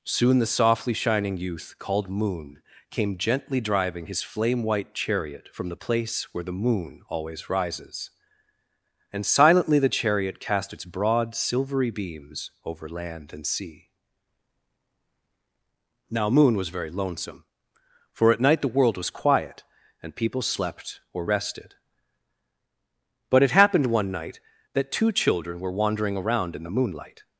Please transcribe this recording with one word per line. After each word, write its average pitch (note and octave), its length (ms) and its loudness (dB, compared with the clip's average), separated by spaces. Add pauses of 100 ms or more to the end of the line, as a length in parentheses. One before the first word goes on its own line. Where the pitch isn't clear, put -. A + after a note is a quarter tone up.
Soon B2+ 360 4
the A#2 60 4
softly A2+ 480 2
shining G2+ 440 0
youth, F2 400 -6
called G2+ 320 -2
Moon, F2+ 520 -4 (280)
came G2+ 300 -2
gently C3 420 0
driving F#2 460 0
his F#2+ 160 -6
flame A#2 400 -2
white G#2+ 300 -2
chariot D#2+ 600 -4
from F#2 160 -6
the E2+ 60 -6
place - 600 -4
where F2 120 -4
the F2+ 80 -4
Moon F#2 560 -2
always D#2+ 400 -6
rises. F2+ 640 -4 (1000)
And G2+ 140 -4
silently D#3 520 4
the C3+ 100 2
chariot G#2 500 -2
cast - 340 -4
its F2 120 -14
broad, A2 500 -2
silvery C3+ 560 -2
beams D#2+ 600 -10 (140)
over D#2 240 -8
land E2 440 -8
and D#2 120 -12
sea. E2 440 -10 (2250)
Now A2 200 0
Moon C3 260 6
was F#2+ 120 -2
very E2+ 220 -6
lonesome, F2 540 -6 (680)
for A2+ 180 6
at A2+ 100 2
night D3 200 6
the C3+ 80 0
world A#2+ 280 2
was F2+ 140 -6
quiet, G2+ 540 0 (380)
and E2 120 -10
people A2+ 280 -2
slept - 580 -6 (120)
or F2 140 -4
rested. G2+ 500 -4 (1600)
But C3 120 8
it C3 80 4
happened F3+ 360 6
one G#2 260 2
night F2 280 -8 (340)
that C3+ 180 -2
two A3 180 2
children F2 480 0
were F#2 140 -2
wandering G#2 460 0
around F2+ 360 0
in D#2+ 100 -8
the E2 60 -8
moonlight. G2 540 -4 (160)